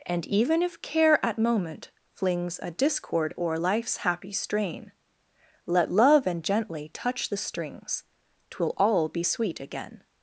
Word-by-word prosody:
And 175 -2 -2
even 245 +12 +3
if 355 0 -3
Care 315 0 +4
at 230 -2 -2
moment 220 -8 -1 0.2
flings 175 -2 -2
A - - -6
discord 170 - 0
o'er 170 -2 -1
life's 200 +8 0
happy 180 +1 -2
strain, 200 -3 -3 0.8
Let 175 0 +2
Love 265 +7 +6
and 170 -2 -1
gently 165 -6 -2
touch 245 -1 -3
the 205 - -3
strings, 195 - -5 0.5
'Twill - - -2
all 195 -6 +3
be 170 +1 -4
sweet 185 +1 0
again! 135 - -10
195 Hz, 145 wpm, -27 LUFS, 170-230 Hz, 0.8 s, Love